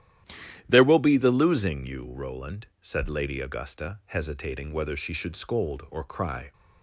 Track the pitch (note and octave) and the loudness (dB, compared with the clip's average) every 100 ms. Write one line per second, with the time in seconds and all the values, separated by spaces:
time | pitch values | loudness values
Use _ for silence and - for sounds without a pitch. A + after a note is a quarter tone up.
0 | _ _ - - - - - B2 C3 D#3+ | _ _ -20 -18 -18 -20 6 8 10 8
1 | C#3+ C#3 B2+ B2+ D#3+ D3+ G2+ C#2+ C2 C2 | 6 4 4 4 4 4 2 -2 -8 -10
2 | B1 B1+ C2+ C2 C2+ G2+ - _ - D#2 | -10 -10 -8 -8 -10 -10 -14 _ -4 -4
3 | C#2 D2+ C#2+ C#2 C2 A#1+ C#2 - D#2+ G#2+ | -2 -4 -4 -6 -6 -8 -8 -8 -10 -10
4 | _ F2+ D#2 C#2+ D2 C2 C#2+ D2+ D2+ C#2+ | _ -4 -4 -6 -8 -8 -6 -4 -4 -6
5 | - E2+ F2 - - A#2+ E2 C2+ - D2+ | -4 -4 -4 -6 -4 -2 -2 -6 -10 -12
6 | D2 - - B1+ C#2 _ _ _ | -10 -6 -6 -6 -12 _ _ _